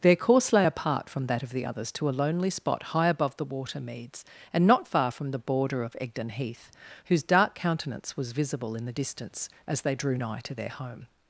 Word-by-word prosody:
Their 180 -1 +9
course 240 +8 +5
lay 205 -6 +7
apart 155 -2 0
from 135 -2 -4
that 120 -1 -1
of 130 - -8
the 125 -1 -3
others, 110 -1 -6
to 150 - -1
a - - +2
lonely 155 +8 0
spot - - -2
high 165 +2 +3
above 150 -5 +1
the 155 - -4
water 135 +1 -7
meads, 120 +1 -11 0.3
and 170 +2 +5
not 245 +3 +7
far 135 -9 +2
from 135 +2 -7
the 135 - -3
border 135 +1 -1
of 115 - -8
Egdon 115 -2 -6
Heath, 120 0 -8 0.4
whose 175 -5 +3
dark 185 +6 +5
countenance 160 - -3
was 130 -4 -4
visible 135 -5 -3
in 115 - -7
the 125 - -7
distance 135 +2 -6 0.2
as - - -1
they 135 -1 -1
drew 135 -2 -1
nigh 115 -4 -4
to 140 - -7
their 110 -2 -6
home. 125 0 -11
135 Hz, 225 wpm, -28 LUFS, 120-160 Hz, 0.4 s, Their